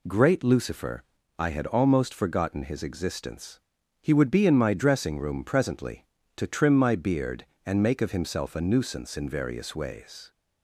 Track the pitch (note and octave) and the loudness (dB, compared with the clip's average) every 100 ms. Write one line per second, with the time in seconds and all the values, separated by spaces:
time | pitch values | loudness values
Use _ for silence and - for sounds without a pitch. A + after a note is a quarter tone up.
0 | F#2+ G2 C#3+ F#3 B2 B2+ - E2 B1+ A#1+ | -2 4 4 4 4 2 2 -8 -8 -10
1 | _ _ _ - E2+ D2 C#2+ A2+ C#3 C3 | _ _ _ -6 -4 -4 -2 2 4 4
2 | B2+ - F#2 F#2 E2 D2+ C#2+ D2+ D2 B1 | 2 -2 -2 0 -2 -4 -8 -8 -8 -6
3 | F2 - B1+ A1+ - - _ _ _ _ | -6 -6 -12 -14 -18 -20 _ _ _ _
4 | - D3 C3+ F#3+ G3 C#3 A2 F#2 C#3 C3+ | 2 4 6 4 6 6 4 2 2 2
5 | - D2 D2 C#2+ - C3+ G#2 D2 B1+ G#1+ | -2 -4 -4 -6 -2 -2 0 -6 -10 -12
6 | _ _ _ - - - D3 C#3 B2+ G#2 | _ _ _ -8 -6 2 4 4 4 0
7 | G2 D#2+ B1+ B1 - _ - G2 G#2 C3 | -2 -2 -4 -8 -14 _ -2 2 2 0
8 | G#2 F#2 E2 E2 C#2 D#2+ F2 B2+ A#2+ C2+ | -2 -2 -4 -4 -4 -4 0 0 0 -8
9 | A#1+ - C#2+ D2 B1+ A#1+ - D2+ C#2 G#1+ | -10 -8 -6 -4 -6 -8 -10 -8 -8 -10
10 | - - - _ _ _ | -18 -20 -20 _ _ _